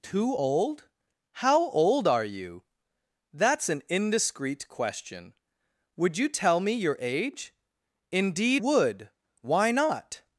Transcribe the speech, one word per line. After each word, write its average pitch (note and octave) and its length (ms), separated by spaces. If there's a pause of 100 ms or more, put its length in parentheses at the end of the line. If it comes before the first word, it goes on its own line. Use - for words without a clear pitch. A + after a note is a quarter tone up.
"Too A#3 340
old? F3 560 (440)
How C#4 260
old A#3+ 480
are A#2+ 160
you?" F#2+ 400 (720)
"That's A3+ 360
an D3 200
indiscreet F#3 800
question. F#2 680 (640)
Would E3 200
you A#3 120
tell F3 320
me G3+ 100
your G3+ 300
age?" D3+ 520 (600)
"Indeed G3 500
would. F#3 540 (320)
Why F#3 280
not?" B3 520 (160)